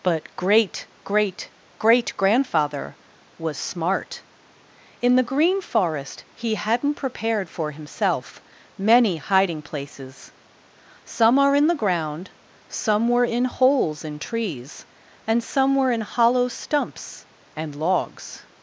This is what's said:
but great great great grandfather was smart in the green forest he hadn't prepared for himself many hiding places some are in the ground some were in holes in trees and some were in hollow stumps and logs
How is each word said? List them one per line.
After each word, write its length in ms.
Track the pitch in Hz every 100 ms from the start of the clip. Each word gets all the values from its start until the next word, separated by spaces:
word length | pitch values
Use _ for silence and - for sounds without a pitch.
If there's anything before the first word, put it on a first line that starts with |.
but 320 | 185 165 -
great 520 | - 180 214 208 - - _
great 480 | - 208 208 - - _ _ _
great 360 | 220 247 233 -
grandfather 800 | 196 240 269 165 147 143 139 143 - _ _ -
was 200 | 160 147
smart 640 | - 175 165 190 - - - _ _ _ _ - - -
in 140 | 247
the 80 | 247
green 380 | 247 269 330 381
forest 640 | - 226 175 151 139 - -
he 220 | - 226
hadn't 400 | 196 214 240 285
prepared 540 | 294 262 - 226 220 180
for 220 | - 151
himself 680 | 147 151 - 196 139 - - _ - - -
many 400 | 196 240 233 160
hiding 440 | - 190 190 156
places 720 | - 147 139 - 131 131 - _ _ _ _ _ - -
some 340 | - - 233 262
are 160 | 277
in 120 | 285 302
the 80 |
ground 560 | 330 208 175 156 151 190 - _ - _
some 420 | - - 214 233
were 160 | 240
in 200 | 233 240
holes 600 | 247 - 254 277 175 151
in 140 | 156 147
trees 680 | - 233 220 131 131 - - - - -
and 180 | - 233
some 320 | - 277 269
were 160 | 269 262
in 100 | 226
hollow 460 | 208 - 233 254 247
stumps 800 | - - 294 190 - - - - _ _
and 200 | - 156
logs 680 | 143 160 175 123 - - - - _